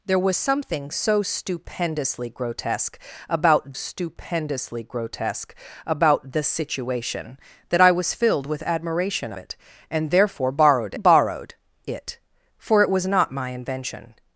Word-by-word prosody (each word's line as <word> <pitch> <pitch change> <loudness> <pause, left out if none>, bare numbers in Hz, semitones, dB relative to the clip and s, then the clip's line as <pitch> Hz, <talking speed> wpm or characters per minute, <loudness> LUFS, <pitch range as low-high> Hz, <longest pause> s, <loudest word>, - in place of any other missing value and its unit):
There 190 -1 +2
was 190 0 +2
something 265 - -1
so 210 +4 +1
stupendously 160 -9 -3
grotesque 120 0 -4 0.3
about 155 -4 +3
stupendously 150 -6 -5
grotesque 115 0 -6 0.3
about 150 -4 +2
the 155 - 0
"situation," 130 -4 -3 0.3
that 175 - +2
I 185 0 +10
was 180 0 0
filled 225 -12 +1
with 155 +1 -4
admiration 165 - -2
it, 90 - -10 0.4
and 155 -1 -2
therefore 180 -9 +3
borrowed 135 -7 +4
"borrowed" - - +4 0.3
it, - - -8 0.4
for 215 -2 +4
it - - +3
was 190 -1 +1
not 190 -7 +2
my 130 -2 -4
invention. 125 -2 -7
155 Hz, 125 wpm, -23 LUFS, 130-180 Hz, 0.4 s, I